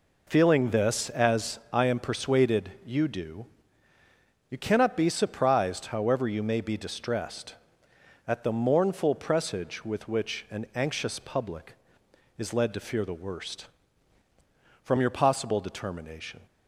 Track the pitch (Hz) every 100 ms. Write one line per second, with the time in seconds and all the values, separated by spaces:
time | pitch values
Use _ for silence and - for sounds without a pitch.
0 | _ _ _ 156 165 147 123 110 104 120
1 | - 127 117 113 - - - 120 127 120
2 | - 120 - 131 123 107 92 - - 131
3 | 156 92 80 82 120 _ _ _ _ _
4 | _ _ _ _ _ 135 - 220 254 233
5 | 165 - 214 - 131 131 95 90 - 110
6 | 107 131 120 107 107 113 104 107 - -
7 | - 117 - - - - _ _ _ _
8 | _ _ - 117 120 113 123 151 190 185
9 | 156 127 - 160 - 95 82 - 110 107
10 | - 110 104 - - 107 113 120 143 -
11 | 120 - - 135 107 80 - - _ _
12 | _ _ _ - 107 117 117 101 - 117
13 | 95 82 95 85 - - - _ _ _
14 | _ _ _ _ _ _ _ _ - 127
15 | 123 - 139 131 117 104 92 - 101 85
16 | 78 80 - 80 _ _